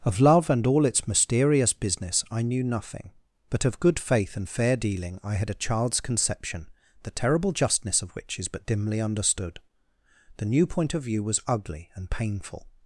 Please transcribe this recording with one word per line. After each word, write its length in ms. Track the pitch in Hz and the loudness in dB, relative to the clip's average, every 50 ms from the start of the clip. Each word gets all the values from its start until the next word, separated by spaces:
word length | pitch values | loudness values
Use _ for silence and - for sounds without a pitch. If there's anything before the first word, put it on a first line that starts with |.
| - | 0
Of 160 | 123 90 98 | 0 4 6
love 300 | 135 143 160 175 160 - | 6 8 8 6 6 4
and 160 | 139 120 107 | 0 2 4
all 200 | 123 135 151 151 | 4 4 4 4
its 220 | 127 - - - | 4 2 0 -2
mysterious 640 | - 101 - - - 120 117 135 147 151 139 127 110 - | 0 0 0 2 2 2 2 4 4 4 4 4 2 0
business, 500 | _ - 101 90 - 95 90 90 - - - | _ -2 -4 -2 -4 -4 -2 -2 -2 -2 -2
I 100 | 113 113 | -4 -4
knew 220 | 117 120 123 127 127 | -2 -2 -2 -2 -2
nothing. 480 | 123 120 110 - - - - - - - - _ _ _ _ _ _ | -2 -2 -4 -6 -8 -14 -14 -14 -16 -20 -20 _ _ _ _ _ _
But 140 | - - - | -2 2 2
of 140 | 127 - - | 0 0 4
good 200 | - 175 165 - | 4 4 4 2
faith 360 | - - 131 110 98 - - | 0 2 2 2 2 0 -4
and 140 | 104 95 - | -8 -8 -6
fair 260 | - - 117 120 131 | -2 0 2 2 2
dealing 440 | 120 110 104 98 92 87 87 92 - - | 2 0 -2 -2 -2 -6 -8 -10 -10 -6
I 120 | 104 104 | -4 -2
had 160 | 92 107 - | -2 -2 -2
a 20 | 98 | -4
child's 460 | - - - 117 110 120 123 - - | -4 -2 0 0 0 0 0 -2 -2
conception, 680 | - - 120 107 - - - - - - - 85 80 - - _ _ _ _ - - | -2 -2 0 0 0 0 -2 -4 -8 -10 -10 -10 -12 -14 -20 _ _ _ _ -14 -14
the 80 | 104 | -10
terrible 400 | - - - 123 151 165 180 196 | -6 -2 0 2 2 2 0 -2
justness 500 | 156 - 139 117 - - - 101 92 - | 0 0 0 0 0 -2 -2 0 -2 -2
of 100 | - 90 | -2 -4
which 280 | - - - - - - | -12 -14 -12 -10 -8 -8
is 80 | 95 | -6
but 200 | - - - - | -6 -8 -8 -2
dimly 360 | - 113 104 104 107 107 110 | -2 -2 0 0 -2 -2 -2
understood. 580 | 110 110 110 104 104 - - - 95 85 - - _ _ _ _ _ _ _ _ _ _ _ _ _ - - | -2 -2 -2 0 0 0 0 0 -4 -8 -10 -14 _ _ _ _ _ _ _ _ _ _ _ _ _ -20 -8
The 80 | - 107 | -4 -2
new 220 | 104 120 147 180 | 2 4 2 2
point 280 | 175 - 180 165 143 - | 2 0 -2 -2 0 -2
of 80 | 160 | -4
view 180 | 135 120 107 107 | -4 -2 -2 -2
was 180 | 104 107 110 - - - | -2 -2 -4 -4 -2 -2
ugly 420 | 123 110 95 - 78 78 82 _ _ | -2 -2 -2 -8 -12 -12 -12 _ _
and 180 | 95 92 - | -12 -6 -4
painful. 560 | - - 113 107 101 98 - - - - - - - _ _ | -4 -2 -2 -4 -4 -6 -8 -10 -14 -14 -16 -20 -20 _ _